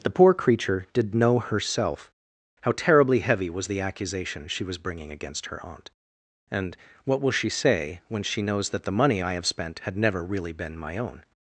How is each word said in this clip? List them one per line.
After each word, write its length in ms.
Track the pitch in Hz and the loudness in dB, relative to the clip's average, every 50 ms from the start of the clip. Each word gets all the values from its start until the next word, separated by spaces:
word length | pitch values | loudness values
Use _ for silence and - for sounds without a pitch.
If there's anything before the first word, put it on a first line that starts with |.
| - | -2
The 60 | 113 | -2
poor 240 | - - 185 185 185 | 6 8 8 8 8
creature 540 | 185 - - 117 107 - - 95 95 92 _ _ | 6 4 4 4 4 2 -2 -2 -2 -4 _ _
did 200 | 123 113 104 104 | 0 0 2 2
know 260 | 113 117 120 123 120 | 4 4 6 4 2
herself 680 | 104 - 110 104 - - - - 107 82 73 - - - _ _ _ _ _ _ _ _ _ _ | 0 -2 -2 -2 -2 -2 -2 0 0 -2 -2 -6 -12 -20 _ _ _ _ _ _ _ _ _ _
how 120 | - 127 117 | -2 -2 -2
terribly 440 | - - - 160 147 139 127 131 117 | 0 2 6 6 6 6 6 2 0
heavy 300 | - 117 120 98 95 85 | 2 2 0 0 0 -4
was 180 | 82 95 95 | -4 -6 -4
the 140 | 98 101 98 | -4 -4 -2
accusation 640 | 95 95 - - 101 87 98 92 90 - - - 73 | -2 -4 -4 -6 -6 -6 -4 -6 -6 -6 -8 -10 -10
she 160 | - - - 104 | -8 -6 -6 -4
was 140 | 90 90 | -6 -6
bringing 340 | 82 82 92 85 85 78 76 | -6 -6 -8 -8 -8 -10 -12
against 360 | 76 73 78 73 73 - - | -10 -10 -10 -8 -8 -10 -8
her 160 | - - 82 - | -8 -10 -10 -10
aunt. 260 | 87 78 - _ - _ _ _ _ _ _ _ _ _ _ _ _ | -14 -14 -16 _ -20 _ _ _ _ _ _ _ _ _ _ _ _
"And 260 | 110 101 95 90 85 _ - - - _ _ | -4 -4 -4 -4 -8 _ -20 -20 -20 _ _
what 160 | 135 135 135 | 0 0 2
will 100 | 139 131 | 2 0
she 180 | 120 - - 107 | 0 0 -2 -2
say 520 | - - - 143 110 82 76 76 85 87 _ | -4 2 2 4 4 4 0 -6 -8 -12 _
when 160 | _ 113 104 98 | _ -6 -6 -4
she 180 | - - 113 | -4 -4 -2
knows 280 | 101 104 104 101 98 - | -2 -2 -2 -2 -2 -2
that 140 | - 98 - | -4 -4 -4
the 80 | 98 | -2
money 300 | 95 107 135 147 113 95 | 2 2 4 4 2 0
I 120 | 90 90 92 | -2 -2 -4
have 120 | 87 87 | -2 -4
spent 340 | - - - 85 82 82 - | -4 -4 -4 -8 -8 -10 -8
had 180 | - - 92 | -10 -8 -2
never 260 | 101 110 110 95 90 85 | 0 0 0 0 -2 -4
really 300 | 90 101 98 85 85 80 | -4 -6 -6 -6 -6 -8
been 240 | 78 82 80 80 | -8 -8 -8 -8
my 200 | 82 78 76 82 | -10 -10 -8 -6
own?" 260 | 104 123 90 - - - _ _ _ _ | -6 -8 -8 -10 -14 -20 _ _ _ _